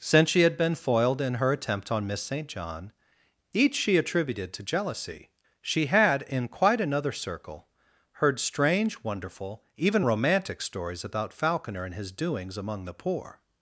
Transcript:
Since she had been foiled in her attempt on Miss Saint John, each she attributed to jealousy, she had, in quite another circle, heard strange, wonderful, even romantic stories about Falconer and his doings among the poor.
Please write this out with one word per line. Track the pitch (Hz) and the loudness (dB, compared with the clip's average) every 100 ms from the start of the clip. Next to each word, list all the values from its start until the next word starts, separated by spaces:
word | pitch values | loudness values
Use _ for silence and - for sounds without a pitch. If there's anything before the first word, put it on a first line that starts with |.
Since | - 156 160 | 6 6 6
she | 180 | 6
had | 170 160 | 4 4
been | 165 165 | -2 0
foiled | - 117 123 131 | 2 4 4 2
in | 131 117 | -2 0
her | 131 | 0
attempt | 143 - 101 - | 0 -2 -4 -2
on | 110 101 | -2 -2
Miss | 101 | -4
Saint | - 143 147 | -4 -8 -6
John, | 98 82 80 98 _ _ _ _ _ _ | -8 -8 -8 -12 _ _ _ _ _ _
each | 196 277 - | 2 2 2
she | - 180 | 2 2
attributed | 156 175 143 104 90 | 2 -2 -2 -4 -8
to | - 104 | -8 -4
jealousy, | 175 202 113 - 67 - _ _ _ | -2 -2 -6 -10 -12 -16 _ _ _
she | - - 143 | -4 -2 4
had, | 190 208 139 | 4 4 2
in | - 131 123 | -2 -2 -2
quite | - 190 233 | 4 4 4
another | 170 139 139 | 0 0 -2
circle, | - - 82 - 78 _ _ _ _ _ | -4 -8 -8 -10 -14 _ _ _ _ _
heard | - 147 131 | 0 2 2
strange, | - - 143 185 220 - | -4 0 2 2 0 -4
wonderful, | 113 101 95 - 95 107 _ - | -6 -6 -8 -10 -10 -10 _ -2
even | 175 214 | 2 4
romantic | 123 110 131 190 185 92 | 4 4 4 2 0 -8
stories | - 98 87 87 | -8 -6 -6 -6
about | 101 107 107 | -6 -6 -6
Falconer | - 156 170 - 95 | -2 -2 -2 -4 -8
and | 92 90 | -6 -6
his | 95 | -10
doings | 95 165 120 92 98 | -4 -4 -2 -4 -6
among | 101 104 | -6 -6
the | 92 | -8
poor. | - 185 175 - - _ _ | -6 -4 -4 -8 -18 _ _